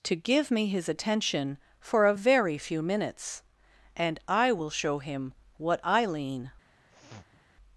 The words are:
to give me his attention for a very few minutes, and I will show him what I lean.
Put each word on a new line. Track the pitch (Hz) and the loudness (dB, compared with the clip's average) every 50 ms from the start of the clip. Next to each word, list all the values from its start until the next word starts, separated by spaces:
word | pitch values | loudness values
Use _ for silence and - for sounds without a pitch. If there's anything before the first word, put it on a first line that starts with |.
| - | -2
to | - 180 | -2 -4
give | 165 - - 254 294 294 - | -2 2 2 2 2 4 2
me | 240 220 214 | 0 0 0
his | 202 196 190 165 - | 0 -2 -2 -2 -2
attention | 156 - - 220 214 220 208 - - 151 139 139 139 - _ _ _ _ | -4 -2 0 0 0 0 0 -2 -2 -2 -2 -4 -6 -8 _ _ _ _
for | - - - 220 208 | -6 0 4 6 6
a | 202 | 6
very | 208 202 196 247 269 262 214 175 147 | 4 4 4 4 6 6 4 2 -2
few | 143 - - 170 160 | -4 -4 -4 -4 -2
minutes, | 156 175 196 214 180 123 - - - - - - _ _ _ _ _ _ _ _ _ - _ | 0 0 0 0 -2 -4 -6 -10 -12 -12 -12 -14 _ _ _ _ _ _ _ _ _ -14 _
and | - 170 165 160 - _ | -2 -2 -2 -2 -6 _
I | - 185 214 247 254 | 0 2 2 4 2
will | 233 175 156 151 | 2 0 -2 -6
show | - - - 156 143 147 | -4 -2 -2 -2 -2 -2
him | 135 156 143 135 131 131 - _ _ - _ - | -4 -6 -6 -6 -6 -8 -12 _ _ -20 _ -6
what | 151 165 170 - - | -2 -2 -2 -2 0
I | 175 196 226 240 | 2 2 2 2
lean. | 202 160 151 143 135 135 127 120 131 - - _ _ _ _ _ _ _ - - - 120 104 87 _ _ _ _ _ _ - - _ _ | 0 -2 -4 -4 -6 -6 -8 -10 -12 -16 -20 _ _ _ _ _ _ _ -20 -20 -20 -18 -20 -20 _ _ _ _ _ _ -20 -20 _ _